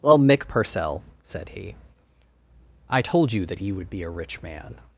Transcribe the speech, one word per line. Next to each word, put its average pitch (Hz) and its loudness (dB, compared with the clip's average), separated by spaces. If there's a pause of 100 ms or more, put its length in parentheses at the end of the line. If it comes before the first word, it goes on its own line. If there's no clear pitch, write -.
"Well, 151 8
Mick 139 6
Purcell," 82 -2 (200)
said - -12
he, - -16 (1120)
"I 127 0
told 147 2
you 101 -2
that 87 -8
you 98 -4
would 87 -10
be 95 -8
a 85 -8
rich 82 -12
man!" 80 -16 (160)